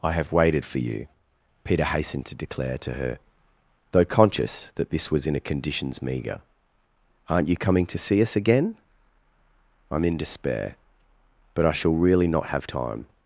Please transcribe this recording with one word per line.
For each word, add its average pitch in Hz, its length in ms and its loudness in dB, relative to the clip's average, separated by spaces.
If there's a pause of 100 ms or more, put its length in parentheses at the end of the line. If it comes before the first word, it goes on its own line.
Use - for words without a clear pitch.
I 80 100 0
have 82 180 -2
waited 80 340 4
for - 140 -6
you," 57 300 -6 (560)
Peter 78 200 0
hastened 76 440 -4
to - 80 -12
declare 65 440 -8
to 62 140 -8
her, 62 260 -6 (720)
though 90 140 6
conscious - 720 2
that - 140 -4
this - 220 0
was 76 160 0
in 73 80 0
a 69 40 -2
conditions 69 600 -4
meagre. 62 400 -6 (880)
"Aren't 85 200 2
you 87 80 2
coming 92 320 2
to - 100 -6
see 104 240 2
us 110 140 2
again?" 123 420 2 (1120)
"I'm 78 140 0
in 82 120 0
despair, 60 600 -4 (760)
but 82 120 2
I 80 60 4
shall 82 200 0
really 87 360 4
not 82 200 -2
have 69 220 -4
time. 60 400 -8 (180)